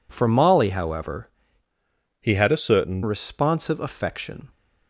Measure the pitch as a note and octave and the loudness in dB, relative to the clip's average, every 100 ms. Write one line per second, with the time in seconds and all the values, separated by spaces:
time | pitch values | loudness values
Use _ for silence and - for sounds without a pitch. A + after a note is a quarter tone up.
0 | - - A#2 A#2 E3 F#3 G#2 F#2+ E2 D#2+ | -20 0 2 4 6 4 2 -2 -4 -6
1 | D#2 D2+ - _ _ _ _ _ _ _ | -8 -10 -12 _ _ _ _ _ _ _
2 | _ _ - G2 G#2 D#3 - G2+ - F#2 | _ _ -2 2 2 2 2 2 2 -4
3 | G#2+ G#2 - - D3 D#3+ - D#3 C#3+ - | -4 -6 -8 -2 0 0 -4 -6 -8 -6
4 | F2 - - - C3 _ _ _ | -8 -6 -12 -14 -18 _ _ _